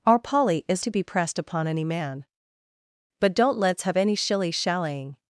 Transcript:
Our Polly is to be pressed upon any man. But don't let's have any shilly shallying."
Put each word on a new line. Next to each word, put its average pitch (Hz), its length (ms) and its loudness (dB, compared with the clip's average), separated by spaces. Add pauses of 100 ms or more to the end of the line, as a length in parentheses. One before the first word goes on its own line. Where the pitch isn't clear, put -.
Our 233 140 6
Polly 233 480 0
is 185 160 -2
to - 80 -4
be 202 140 0
pressed 175 360 -4
upon 160 280 -4
any 160 180 -2
man. 160 400 -6 (960)
But 196 140 4
don't 240 240 2
let's 185 240 0
have 180 140 -2
any 202 180 2
shilly 196 360 -2
shallying." 151 680 -4 (220)